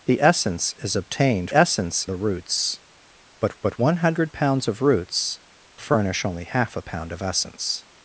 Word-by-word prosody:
The 125 +1 +2
essence 125 - +4
is - - -2
obtained 115 -11 0
essence 95 - +4
the 95 0 -5
roots, 95 -2 -1 0.6
but - - -2
but - - -2
one 155 +8 +3
hundred 165 -2 +1
pounds 135 -3 0
of 110 -1 -3
roots 130 -11 +1 0.4
furnish 100 -4 0
only 85 -3 -5
half - - -2
a - - -5
pound 85 0 -9
of 85 - -10
essence. 95 -3 -2
105 Hz, 155 wpm, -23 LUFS, 90-140 Hz, 0.6 s, essence